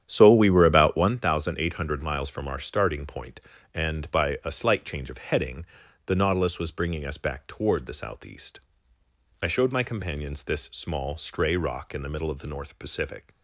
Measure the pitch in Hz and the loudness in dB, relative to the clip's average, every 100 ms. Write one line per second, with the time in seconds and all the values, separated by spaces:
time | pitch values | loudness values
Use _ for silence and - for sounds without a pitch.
0 | - - 107 113 104 90 82 78 76 - | -2 10 10 10 8 8 8 8 4 4
1 | 95 123 87 78 82 78 82 - 78 73 | 0 2 -2 -2 -2 -4 -4 -4 -6 -4
2 | 78 73 71 - 69 67 - - 98 73 | -4 -4 -6 -8 -8 -8 -4 0 0 -2
3 | 67 65 60 - - - _ - 80 80 | -8 -10 -12 -16 -20 -20 _ -4 -2 -4
4 | 76 82 73 69 78 - 117 104 - 73 | 0 0 0 -2 -4 -2 2 0 -2 -8
5 | 64 62 - 135 67 65 85 - - _ | -8 -12 -2 -2 -2 -8 -16 -20 -20 _
6 | - 92 98 92 90 - 80 - 85 80 | -2 0 2 2 0 -2 -6 -4 -4 -4
7 | 71 - 76 67 - - 107 85 62 58 | -6 -6 -6 -8 -14 -4 0 0 -2 -8
8 | 55 53 50 50 - - _ _ _ _ | -8 -12 -16 -12 -14 -14 _ _ _ _
9 | _ _ _ _ 87 - 127 131 120 110 | _ _ _ _ -4 0 0 0 -4 -6
10 | 85 73 71 73 - 78 - - - 76 | -6 -6 -6 -8 -4 -4 -2 -4 -4 -4
11 | 67 73 - - 80 90 78 64 - 71 | -6 -6 -6 -2 0 0 -2 -6 -8 -8
12 | 69 76 80 69 73 71 71 - - - | -6 -4 -4 -6 -8 -10 -12 -10 -6 -4
13 | 76 - _ _ | -4 -8 _ _